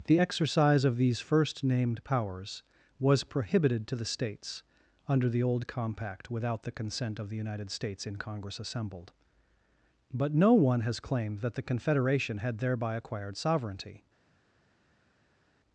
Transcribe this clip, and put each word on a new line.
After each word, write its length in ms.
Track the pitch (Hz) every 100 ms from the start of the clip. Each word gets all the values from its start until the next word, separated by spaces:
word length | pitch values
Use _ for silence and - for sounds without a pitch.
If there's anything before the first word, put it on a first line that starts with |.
The 140 | - 165
exercise 680 | 180 - 156 - 147 147
of 120 | 135 120
these 220 | 127 117
first 460 | - 156 151 -
named 380 | 135 127 123 113
powers 580 | - 131 104 92 98 - _ _ _ _
was 240 | 135 139
prohibited 640 | - 147 110 190 147 117 107
to 60 | 120
the 80 |
States 580 | 110 - 117 101 - - _ _ _ _ -
under 200 | 135 123
the 140 | 120
old 240 | 123 123 117
compact, 640 | - 113 110 110 95 -
"without 320 | 117 120 113
the 80 | -
consent 480 | - 110 - 117 107
of 100 | 104
the 80 | 110
United 320 | 107 104 98
States 380 | - 113 98 110
in 100 |
Congress 460 | 98 - 107 98 -
assembled," 520 | - 123 107 92 90 _ _ _ _ _ _ _ _ _ _
but 220 | 120 143
no 180 | 151 202
one 280 | 240 135 123
has 200 | 113 113
claimed 400 | - 131 107 104
that 140 | 117
the 80 | -
Confederation 760 | - 120 - 147 127 139 - 107
had 200 | 123 110
thereby 360 | 127 123 117
acquired 440 | 113 - 107 101 101
sovereignty. 680 | 160 160 113 95 98 101 _ _ _ _ _ _ _ _ _ _ _ _ _ _ _ _ _